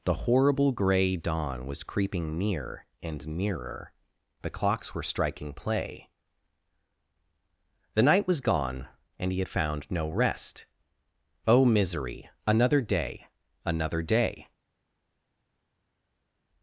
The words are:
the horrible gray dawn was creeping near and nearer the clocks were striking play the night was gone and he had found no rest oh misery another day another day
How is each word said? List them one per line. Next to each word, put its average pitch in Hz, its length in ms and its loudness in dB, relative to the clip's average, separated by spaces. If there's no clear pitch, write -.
the - 220 -2
horrible 135 460 4
gray 95 440 2
dawn 76 520 -2
was 69 160 -4
creeping 87 520 -2
near 78 520 -2
and 76 240 -6
nearer 78 680 -4
the - 80 -4
clocks - 460 -2
were 80 80 -2
striking 76 500 -2
play - 560 -6
the 110 80 2
night 165 240 4
was 165 160 2
gone 65 460 0
and 92 120 0
he 92 100 0
had 92 100 -2
found 76 420 -2
no 80 180 -2
rest - 580 -2
oh 131 160 6
misery 85 640 0
another 120 340 4
day 87 460 -4
another 82 360 -2
day 107 460 0